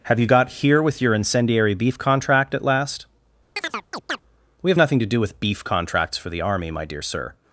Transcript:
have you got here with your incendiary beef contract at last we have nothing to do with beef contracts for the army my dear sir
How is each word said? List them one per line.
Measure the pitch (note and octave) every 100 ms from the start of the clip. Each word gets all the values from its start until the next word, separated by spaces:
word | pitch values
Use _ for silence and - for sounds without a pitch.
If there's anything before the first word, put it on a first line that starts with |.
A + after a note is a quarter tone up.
have | - A#2
you |
got | A#2 B2+ B2+
here | - C#3+ D3
with | D#3 -
your | B2
incendiary | G#2+ G#2 B2 A#2 A2+ G#2+
beef | G2 A#2+ -
contract | C#3 C3+ - C3+ C3+
at | C3+
last | C3+ C3+ C#3+ - - _ _ _ _ G4+ D#4+ G#3+ _ - - - _ _ _ _
we | F3+
have | F3
nothing | D3+ C3+
to | G#2+
do | A#2
with | G#2+ -
beef | G#2 G2+
contracts | - F#2 E2+ F2 E2 -
for | F2+
the | E2
army | F#2 G2 E2
my | D#2
dear | D#2 D2
sir | - E2 A#1+ - _